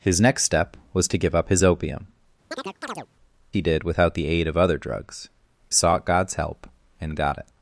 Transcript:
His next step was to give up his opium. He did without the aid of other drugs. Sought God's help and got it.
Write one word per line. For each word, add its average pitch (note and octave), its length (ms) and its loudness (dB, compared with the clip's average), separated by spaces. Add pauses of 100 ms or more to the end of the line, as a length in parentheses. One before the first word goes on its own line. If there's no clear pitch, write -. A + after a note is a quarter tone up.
His F#2 180 2
next B2 240 4
step - 340 0 (160)
was F#2 160 2
to - 80 -2
give E2+ 180 0
up E2+ 140 0
his F#2 140 4
opium. F2 440 0 (1400)
He G2 120 -2
did D#2+ 220 0
without E2+ 320 0
the D#2+ 100 -2
aid E2 220 0
of D#2+ 100 -2
other F2 200 2
drugs. - 520 -10 (400)
Sought - 360 2
God's F2+ 280 0
help - 340 -6 (320)
and D#2 160 -6
got D2 220 -2
it. - 80 -16 (160)